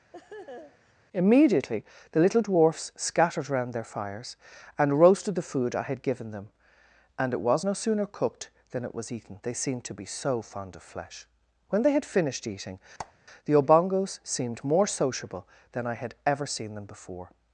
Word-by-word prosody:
Immediately 230 - +4 0.3
the 160 - +3
little 220 +7 +5
dwarfs 165 -6 +2
scattered 165 -3 0
round 125 -3 -2
their 115 -2 -6
fires, 105 +4 -9 0.4
and 145 0 +3
roasted 190 +3 +7
the 180 -2 -5
food 120 -4 -2
I - - -1
had 135 -2 -7
given 120 -5 -4
them, 105 0 -12 0.7
and 130 -1 -1
it - - -2
was 120 +9 +1
no 200 +1 0
sooner 210 0 -1
cooked 200 - -5 0.2
than - - -6
it - - -10
was 115 0 -8
eaten, 105 -4 -12
they 120 0 -6
seemed 125 -2 -4
to - - -9
be 100 0 -13
so 125 +2 -3
fond 95 -3 -13
of 80 - -19
flesh. - - -14 0.4
When 195 +3 +2
they 295 +3 +4
had 295 -2 +1
finished 150 - -1
eating, 95 -2 -9 0.7
the 150 - 0
Obongos 170 +7 +4
seemed 120 -5 -5
more 160 +9 +3
sociable 130 - -4 0.2
than 120 -1 -6
I 120 - -3
had 120 -2 -10
ever 145 0 +1
seen 110 -5 -6
them 105 -1 -12
before. 90 -4 -15
135 Hz, 175 wpm, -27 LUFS, 115-175 Hz, 0.7 s, roasted